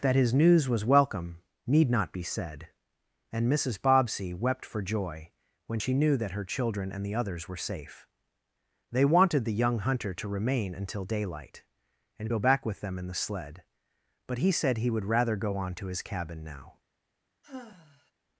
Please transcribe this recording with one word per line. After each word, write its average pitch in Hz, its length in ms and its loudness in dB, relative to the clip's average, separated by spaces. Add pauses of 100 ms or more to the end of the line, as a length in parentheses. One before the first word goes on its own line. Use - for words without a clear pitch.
That 131 140 2
his 123 180 4
news 156 340 6
was 117 160 0
welcome 107 600 2 (240)
need 139 240 4
not 107 200 0
be 90 120 -6
said, 80 460 -8 (640)
and 117 160 0
Missus 135 300 0
Bobbsey 127 560 2
wept 120 320 -2
for - 160 -4
joy 90 480 -4 (380)
when 113 120 -4
she 127 160 -2
knew 147 220 4
that 110 160 -2
her 98 140 -4
children 101 480 -2
and 98 120 -4
the 101 100 -4
others 101 340 -4
were 90 80 -8
safe. - 500 -10 (840)
They 127 100 4
wanted 160 400 6
the 110 100 -2
young 120 260 2
hunter 110 340 -2
to 101 160 -8
remain 101 440 -2
until 95 300 -6
daylight, 92 640 -6 (540)
and 110 100 -6
go 110 140 0
back 127 260 2
with 107 140 -4
them 92 180 -4
in 90 80 -6
the 90 80 -6
sled, 82 480 -8 (640)
but 123 120 -4
he 170 120 2
said 131 280 0
he 117 120 0
would 113 140 0
rather 113 320 2
go 101 200 -2
on 92 200 -4
to 98 100 -8
his 92 160 -6
cabin 82 400 -6
now. 71 320 -12 (1700)